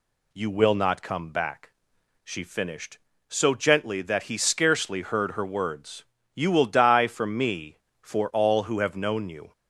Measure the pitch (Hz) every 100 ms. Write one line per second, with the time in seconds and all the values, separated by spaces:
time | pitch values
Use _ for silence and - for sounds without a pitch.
0 | _ _ _ 95 107 101 107 101 95 90
1 | - 92 82 80 80 71 - _ _ _
2 | _ _ - - - - 90 78 - -
3 | _ _ _ - 147 131 151 151 117 95
4 | 90 101 - 110 - - 160 156 - 95
5 | 87 110 101 107 95 98 87 73 - -
6 | _ _ _ - 170 170 120 123 120 120
7 | 120 - 107 110 127 90 76 _ _ _
8 | - 107 104 110 107 107 104 107 101 95
9 | 101 110 98 78 - _